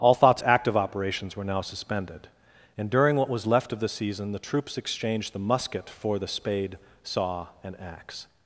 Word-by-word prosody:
All 125 +1 +9
thoughts 125 0 +7
active 120 -2 +5
operations 95 -2 -1
were 100 - -6
now 95 -1 -1
suspended, 95 -4 -7 0.5
and 105 0 -4
during 145 +5 +6
what 135 0 +2
was 115 -3 -3
left 120 +2 +3
of 120 - -5
the 110 - 0
season 105 -1 -4
the - - -4
troops 145 +4 -3
exchanged 110 -3 -2
the 100 - -9
musket 125 +6 -1
for 105 -2 -3
the 95 - -6
spade, 100 -3 -3 0.3
saw, 90 -2 -3 0.2
and 95 -1 -12
axe. 85 -3 -12
105 Hz, 185 wpm, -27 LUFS, 95-120 Hz, 0.5 s, All